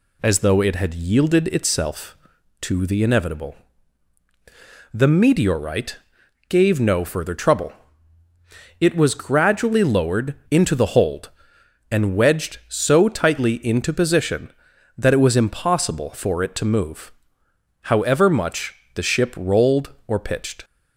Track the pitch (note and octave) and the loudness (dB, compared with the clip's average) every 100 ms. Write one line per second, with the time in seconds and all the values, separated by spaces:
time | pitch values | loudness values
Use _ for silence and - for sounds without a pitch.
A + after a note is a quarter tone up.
0 | _ _ A2+ G2 G2+ F#2+ G2+ F2 F#2 E2 | _ _ -2 2 2 4 2 -2 -6 -4
1 | E2+ A2+ D#3 D#3+ D#3+ - - - D#2 - | 0 0 2 0 0 -4 -4 -4 -4 -8
2 | - _ _ _ _ _ - F#2 F#2 G2+ | -18 _ _ _ _ _ -6 -4 -2 -2
3 | A2+ A#2+ F2 D2+ C#2+ - _ _ _ _ | 2 0 0 -10 -12 -14 _ _ _ _
4 | _ _ _ _ - - - - - G#2+ | _ _ _ _ -20 -20 -20 -20 -16 0
5 | C3+ D#3+ B3 A3+ G2+ D#2+ D2+ E2 A#2+ - | 2 4 4 2 0 -2 -4 -8 -8 -16
6 | _ _ _ _ _ F3+ F#3+ D#3+ A2 F2+ | _ _ _ _ _ 2 2 2 2 0
7 | F2 F#2 E2+ F2 - B2 D#2+ - _ _ | -2 -6 -6 -4 0 0 -2 -14 _ _
8 | _ _ _ _ _ - - _ E3+ E3+ | _ _ _ _ _ -20 -20 _ 0 4
9 | D3 - - C#3+ F3+ G#3+ A#3 A3 F3 G2+ | 2 0 -2 2 2 0 0 2 2 2
10 | E2 G2 C3+ - _ D#3 F#3 C#3 G#2+ B2+ | 0 -4 -6 -12 _ 2 2 2 2 4
11 | E2 C#2+ - _ _ _ _ _ _ A2 | 2 -2 -16 _ _ _ _ _ _ -2
12 | G#2 F#2 B2 D#3+ - - - - - D3+ | 0 2 2 2 -6 -14 -14 -8 2 4
13 | G#3+ - D#3 D3 A#2+ A#2 A#2+ A#2+ C#3+ D#3 | 4 0 -2 0 -2 -2 -2 -2 -2 -2
14 | E3+ E3 - D2+ - _ _ _ _ - | 0 0 -2 -10 -12 _ _ _ _ 0
15 | C3 C3+ C3 A#2+ A2 - F3 F3+ - D#2 | 2 4 4 4 0 -2 -2 -2 -2 -6
16 | D2 - G#2 F2 F#2+ - G#2+ A2 D#2 D#2 | -10 -6 -4 -2 -4 -4 -2 -2 -2 -10
17 | - - _ _ _ _ _ _ - A2 | -20 -20 _ _ _ _ _ _ -2 0
18 | A#2 C#3 G3 C#3 E2+ - - _ _ - | 0 2 2 2 -2 -8 -12 _ _ -8
19 | - - A#2+ - F#2 G2+ B2 C#3 C#3 - | -4 -2 -2 -4 0 4 4 2 -4 -18
20 | - G#2 - - - - - _ _ | -6 -6 -4 -8 -8 -16 -20 _ _